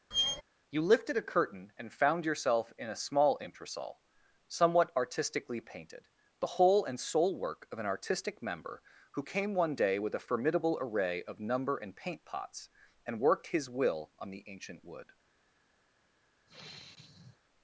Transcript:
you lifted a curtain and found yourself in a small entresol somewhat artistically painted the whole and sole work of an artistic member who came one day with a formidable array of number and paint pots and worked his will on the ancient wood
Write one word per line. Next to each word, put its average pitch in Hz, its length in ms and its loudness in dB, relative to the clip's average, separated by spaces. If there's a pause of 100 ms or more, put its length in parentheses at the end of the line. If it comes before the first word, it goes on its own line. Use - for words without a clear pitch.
(720)
you 151 100 0
lifted 208 340 4
a 214 60 0
curtain 101 540 -2
and 117 160 -12
found 151 320 4
yourself 131 540 2
in 120 120 -6
a 101 60 -6
small 143 440 4
entresol 80 560 -10 (520)
somewhat 170 480 4
artistically - 640 -2
painted - 480 -16 (320)
the 180 60 0
whole 185 400 4
and 127 120 -4
sole 165 380 2
work 87 340 -6
of 110 100 -10
an 104 60 -4
artistic - 560 -4
member 90 400 -8 (300)
who 139 120 -4
came 202 300 -4
one 165 220 0
day 101 240 2
with 104 140 -2
a 107 60 -4
formidable 160 600 0
array 98 440 0
of 95 140 -10
number 127 380 -2
and 101 200 -10
paint - 280 -10
pots - 460 -10 (360)
and 117 140 -6
worked 165 280 2
his 143 200 -2
will 117 500 -2
on 101 120 -10
the 98 160 -12
ancient 92 380 -14
wood 78 280 -14 (2500)